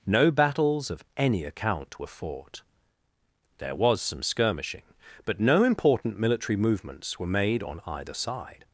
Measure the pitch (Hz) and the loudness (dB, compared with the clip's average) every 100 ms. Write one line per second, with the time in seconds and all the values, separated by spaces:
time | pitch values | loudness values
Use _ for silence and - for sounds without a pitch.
0 | - 110 160 147 147 143 147 147 - 78 | 2 4 6 6 2 4 0 0 -4 -10
1 | - - 135 101 73 - 113 85 67 - | -8 0 2 2 -2 -4 -2 -2 -4 -12
2 | 71 - 82 67 69 - _ _ _ _ | -12 -8 -8 -8 -12 -20 _ _ _ _
3 | _ _ _ _ _ _ 67 69 117 110 | _ _ _ _ _ _ -8 0 2 2
4 | - 73 - - 113 80 - - _ _ | -2 -6 -6 0 0 0 -8 -12 _ _
5 | - - - 98 113 165 247 226 151 123 | -20 -10 -6 0 4 6 4 4 4 2
6 | 113 98 113 117 - 101 110 104 71 67 | -2 -2 0 0 0 2 2 0 -4 -14
7 | - - 90 98 101 113 69 78 - 73 | -12 -6 -2 0 0 0 -4 -10 -8 -8
8 | 69 - - 127 - - - | -8 -8 -8 -8 -12 -18 -20